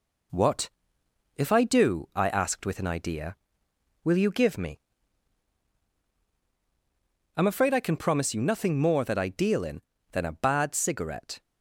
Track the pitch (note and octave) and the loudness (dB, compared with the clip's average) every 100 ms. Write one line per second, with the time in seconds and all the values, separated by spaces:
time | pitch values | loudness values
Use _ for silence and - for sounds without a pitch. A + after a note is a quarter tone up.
0 | _ _ _ F2 A#2+ - - _ _ _ | _ _ _ 2 2 2 -8 _ _ _
1 | _ _ _ - C#3+ A3 B3 B3+ D#3+ E2+ | _ _ _ -6 2 2 4 4 4 2
2 | - F#2+ F#2+ G2 F2+ - G2 F#2 F#2 E2+ | -4 -2 0 0 -2 -4 -6 -4 -4 -4
3 | F2 D#2 D#2 - _ _ _ _ _ _ | -4 -6 -8 -12 _ _ _ _ _ _
4 | D#3+ F3 G3+ A3 A#3+ - E2 D2 _ _ | 0 2 2 2 0 0 -8 -8 _ _
5 | _ _ _ _ _ _ _ _ _ _ | _ _ _ _ _ _ _ _ _ _
6 | _ _ _ _ _ _ _ _ _ _ | _ _ _ _ _ _ _ _ _ _
7 | _ _ _ - G3 - C4+ C4 - D#3 | _ _ _ 0 0 2 2 2 0 -2
8 | - C#3+ C3+ G#2+ C#3+ A3 F#3+ C#3+ D#3+ D#3 | 0 0 -2 -2 -2 0 0 2 2 2
9 | A#2+ G2+ F#2+ - G3 E3+ E2 D2 _ _ | 0 -2 -2 -2 0 0 -2 -10 _ _
10 | _ F#2 E2+ D#2+ C3 C#3+ D3 - - C3+ | _ -4 -4 -2 0 0 -2 -2 -4 -4
11 | D#2+ C#2 - - _ _ | -6 -8 -12 -18 _ _